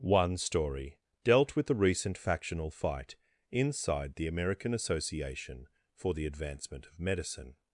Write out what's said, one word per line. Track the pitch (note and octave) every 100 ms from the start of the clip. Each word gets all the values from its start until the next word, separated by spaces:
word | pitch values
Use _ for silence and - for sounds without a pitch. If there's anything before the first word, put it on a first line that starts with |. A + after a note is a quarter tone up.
One | F#2 G2 F2+ F2+
story | - E2+ D2+ C2+ C2+ - _ _
dealt | A#2+ B2 C#3+ -
with | C#3
the | A#2+
recent | G2 F2+ G2+ F2+
factional | - E2 - E2+ D#2
fight | - E2+ C#2 C#2+ - _ _ _
inside | B2 C#3+ C#3+ - C#2+ C#2 C2+
the | D#2+
American | E2+ F2 G2 A#2+
Association | A#2 - D#2+ - D2+ C#2 C#2 - B1+ C2 _ _
for | _ F#2
the | D#2+ D2+
Advancement | D2 D2+ C#2+ - C#2 -
of | -
Medicine. | F2+ F#2 D#2 - B1+ B1+ _